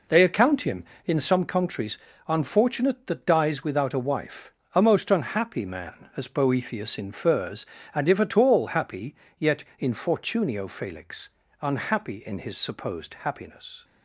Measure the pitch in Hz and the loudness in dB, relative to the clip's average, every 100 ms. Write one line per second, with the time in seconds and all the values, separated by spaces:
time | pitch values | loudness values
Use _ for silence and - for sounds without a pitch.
0 | _ 165 180 - 254 285 156 92 - - | _ 6 6 6 4 4 0 -4 -10 -10
1 | - 160 - 185 175 185 180 - 107 - | -2 -2 2 2 2 0 0 -2 -6 -8
2 | - _ - 160 147 208 247 - 262 - | -16 _ -4 -2 2 2 2 2 -2 -2
3 | - 156 - 160 156 143 151 143 135 135 | -8 -6 2 4 4 -2 -2 0 0 -2
4 | 127 135 - - - _ _ 185 220 202 | -2 -4 -6 -16 -20 _ _ 4 6 4
5 | - 185 123 214 226 - 95 92 85 - | 4 0 2 -4 -4 -6 -6 -6 -10 -14
6 | - - 131 - 135 127 - 110 107 - | -12 -10 -6 0 2 2 -2 -8 -6 -8
7 | 98 - 170 135 92 104 - - - 151 | -8 -2 0 0 -2 -10 -14 -20 -8 -2
8 | 143 190 214 208 269 202 107 165 - 92 | 2 2 4 4 6 4 2 -2 -2 -8
9 | 120 _ _ _ 151 147 - _ 135 110 | -10 _ _ _ 0 0 -6 _ -2 -2
10 | - 160 - 233 190 101 98 - 107 82 | -2 -2 -2 -2 -2 -2 -6 -8 -10 -10
11 | - - - _ _ _ 143 139 - 208 | -14 -16 -16 _ _ _ -4 -4 -2 -4
12 | - 104 - 98 113 98 - - 117 85 | -4 -10 -8 -8 -8 -6 -6 -6 -8 -8
13 | - - 151 - 95 - - - _ _ | -10 -8 -8 -6 -16 -16 -20 -20 _ _